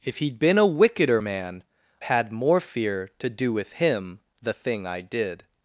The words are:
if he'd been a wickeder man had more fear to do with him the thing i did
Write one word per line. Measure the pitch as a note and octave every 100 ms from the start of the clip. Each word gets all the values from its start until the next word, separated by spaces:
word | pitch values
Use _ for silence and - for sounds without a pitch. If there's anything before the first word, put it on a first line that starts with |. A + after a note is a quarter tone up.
if | - -
he'd | D3 A#2
been | D#3 G3+
a |
wickeder | G#3 D3+ A3+ - D3 A#2
man | G#2+ G2 F2+ F2+ _ _ _ _
had | - B2 A2
more | A2 C3+ F3+
fear | - B2 G#2+ F#2+ F#2 _
to | B2+
do | G#2+ B2+
with | G#2+ F#2+
him | - E3 A2 F#2 F2+ _ _
the | A#2
thing | - C3 A2 F#2
i | F2+
did | F2+ A#2 G2+ F2 _ _